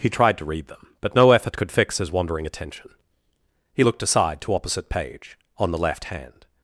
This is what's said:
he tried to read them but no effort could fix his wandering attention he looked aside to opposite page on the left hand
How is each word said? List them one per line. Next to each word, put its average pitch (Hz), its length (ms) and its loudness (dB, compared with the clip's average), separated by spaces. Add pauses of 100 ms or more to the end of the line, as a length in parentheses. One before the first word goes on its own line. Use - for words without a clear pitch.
he 120 80 0
tried 110 300 2
to 78 60 -12
read 78 220 -8
them - 200 -20 (120)
but - 140 -6
no 127 160 8
effort 120 300 4
could 95 160 -4
fix - 240 0
his 87 120 -4
wandering 82 380 -2
attention - 460 -12 (800)
he 135 100 2
looked 120 220 2
aside 82 380 0
to 107 120 -4
opposite - 360 -6
page - 480 -10 (200)
on 92 140 0
the 82 60 -2
left 82 280 -2
hand 67 400 -16 (180)